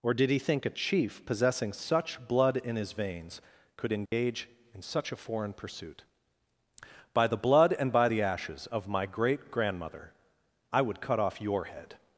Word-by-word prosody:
Or 120 0 +3
did 130 +2 +3
he 140 0 +3
think 135 0 0
a - - +1
chief - - -1
possessing 125 -4 +1
such 160 0 -2
blood 130 +1 +4
in 120 -2 -4
his 105 -4 -4
veins 95 -5 -7 0.4
could 120 - -4
engage 115 +3 -2 0.2
in 95 - -17
such 90 - -3
a - - -5
foreign 110 -2 -6
pursuit? - - -13 1.1
By 115 0 +5
the 115 - -1
blood 145 - +7
and 135 -2 -1
by 120 0 +6
the 110 -2 +1
ashes 95 -3 -3
of 110 -4 -5
my 95 -1 -1
great 115 +8 -1
grandmother, 100 - -4 0.6
I - - +4
would - - -3
cut - - 0
off - - -1
your 100 -1 -2
head!" - - -15
115 Hz, 175 wpm, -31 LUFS, 100-130 Hz, 1.1 s, blood